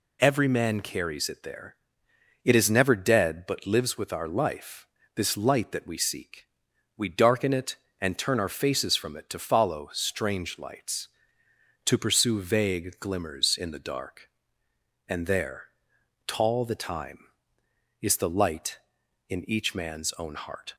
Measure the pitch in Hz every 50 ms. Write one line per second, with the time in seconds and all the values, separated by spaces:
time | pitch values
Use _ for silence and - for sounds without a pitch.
0 | _ _ _ _ 127 143 139 147 143 135 127 120 117 113 107 104 98 - - 98
1 | 87 82 76 73 - - 73 _ - 76 60 - - 98 _ _ _ _ _ _
2 | _ _ _ _ _ _ _ _ _ 123 117 117 104 104 107 120 135 139 120 98
3 | 92 - 113 110 90 80 80 85 92 - 95 - - 95 104 120 127 120 - -
4 | 101 - 90 80 82 80 82 110 151 110 64 - - - - - - _ _ _
5 | _ _ _ - 104 - - 104 101 123 143 123 98 - - 82 - 78 82 80
6 | - - - 71 - _ - - _ _ _ _ _ _ _ _ _ _ _ -
7 | 107 92 80 - 113 117 127 123 - 135 135 131 127 - - _ _ _ _ _
8 | 98 95 92 - - - 135 117 98 90 - - - 143 135 131 - 90 - -
9 | - 80 73 76 - _ - 87 - - 131 113 110 92 80 73 73 - - -
10 | - - - - 113 104 101 92 87 82 - - 71 71 - - _ - - -
11 | - _ _ _ _ _ _ _ _ _ _ _ _ _ _ _ _ - 123 107
12 | - 110 - - - 123 113 101 92 87 110 107 104 98 92 87 85 90 - _
13 | - 101 95 90 87 78 69 69 - - - - 90 82 78 69 67 - 69 64
14 | 67 - _ - - _ _ _ _ _ _ _ _ _ _ _ _ _ _ _
15 | _ - 95 87 87 85 98 95 78 67 65 - - _ _ _ _ _ _ _
16 | _ _ _ _ _ - - - 113 110 117 123 123 117 110 - - - 87 78
17 | 69 67 - - - _ _ _ _ _ _ _ _ _ _ _ _ _ _ _
18 | - 104 - - 98 87 82 98 104 90 80 78 _ - - - _ _ _ _
19 | _ _ _ _ _ _ 95 90 - - 110 107 - - - 95 85 80 80 78
20 | 80 - - - 82 78 73 - - - - - _ - -